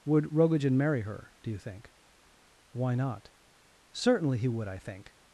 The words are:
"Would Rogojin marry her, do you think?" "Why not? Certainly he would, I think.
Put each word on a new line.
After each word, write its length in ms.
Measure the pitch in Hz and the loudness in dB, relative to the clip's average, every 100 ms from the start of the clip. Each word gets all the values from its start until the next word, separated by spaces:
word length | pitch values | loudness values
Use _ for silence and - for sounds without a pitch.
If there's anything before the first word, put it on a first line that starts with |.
"Would 200 | 143 151 | 4 2
Rogojin 480 | 151 151 165 160 139 | 2 2 4 4 2
marry 280 | 131 147 139 | 2 2 0
her, 320 | 104 98 - _ | -4 -10 -16 _
do 80 | 117 | -10
you 60 | 101 | -8
think?" 360 | 113 98 - _ _ _ _ _ _ _ _ | -10 -16 -20 _ _ _ _ _ _ _ _
"Why 240 | 120 127 123 | -4 -2 0
not? 340 | 135 101 - _ _ _ _ _ _ | -2 -6 -16 _ _ _ _ _ _
Certainly 460 | - 240 233 151 123 | -2 2 2 2 0
he 100 | 127 | -2
would, 200 | 113 104 | -2 -6
I 100 | 95 | -10
think. 380 | - 95 - _ _ | -14 -16 -20 _ _